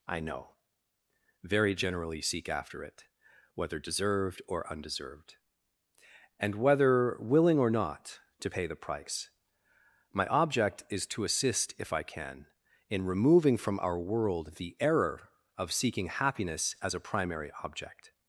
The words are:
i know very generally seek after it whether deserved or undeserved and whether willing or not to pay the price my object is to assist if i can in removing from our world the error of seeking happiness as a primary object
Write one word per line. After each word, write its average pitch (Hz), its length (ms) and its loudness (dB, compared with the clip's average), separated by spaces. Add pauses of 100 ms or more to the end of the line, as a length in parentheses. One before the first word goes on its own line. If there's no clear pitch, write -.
i 87 120 -4
know 73 300 -6 (920)
very 101 320 2
generally 85 460 -4
seek - 280 -4
after 76 340 -4
it - 220 -16 (500)
whether 82 240 -4
deserved 95 680 -2
or 85 220 -4
undeserved 76 680 -10 (1000)
and 104 160 -2
whether 127 640 6
willing 156 400 6
or 120 100 4
not 104 500 -2 (200)
to - 100 -4
pay 90 200 -2
the 78 80 -6
price - 560 -8 (840)
my 98 140 2
object 131 600 2
is 98 180 -4
to - 180 -4
assist - 560 0
if - 120 -8
i 78 120 -2
can 69 440 -12 (420)
in 95 160 -2
removing 127 520 6
from 98 220 -2
our 87 200 -2
world 87 560 -2
the 87 240 -8
error 120 500 0 (280)
of 92 140 -4
seeking 107 360 -2
happiness 90 720 -2
as 95 120 -4
a 87 60 -4
primary 85 520 -4 (120)
object - 480 -12 (180)